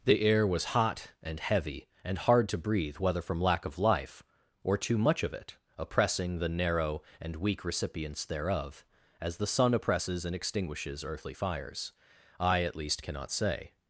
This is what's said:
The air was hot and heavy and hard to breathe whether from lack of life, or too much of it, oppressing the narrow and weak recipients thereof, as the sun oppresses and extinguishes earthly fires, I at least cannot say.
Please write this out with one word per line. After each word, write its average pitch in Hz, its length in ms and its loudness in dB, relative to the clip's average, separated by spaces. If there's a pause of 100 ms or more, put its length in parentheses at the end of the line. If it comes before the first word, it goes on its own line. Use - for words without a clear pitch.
The 107 160 6
air 107 260 4
was 87 180 0
hot - 460 0 (100)
and 80 180 -6
heavy 76 480 -2 (160)
and 95 140 -4
hard 120 320 6
to 98 80 -2
breathe 82 400 -2
whether 90 240 2
from 85 180 -4
lack 87 260 2
of - 120 -6
life, 92 460 0 (400)
or 101 140 2
too 113 200 0
much 131 240 2
of - 120 -2
it, - 240 -14 (200)
oppressing 90 600 0
the 82 100 0
narrow 82 540 0 (180)
and 82 160 -6
weak 95 280 -2
recipients 82 600 -4
thereof, 78 600 -4 (340)
as 85 160 -4
the 104 100 -2
sun 123 280 4
oppresses 90 500 0
and 87 100 -2
extinguishes 76 680 -4
earthly 78 300 -8
fires, 80 600 -6 (480)
I 90 220 4
at 85 140 -2
least 76 260 -4
cannot 69 300 -8
say. - 420 -2 (180)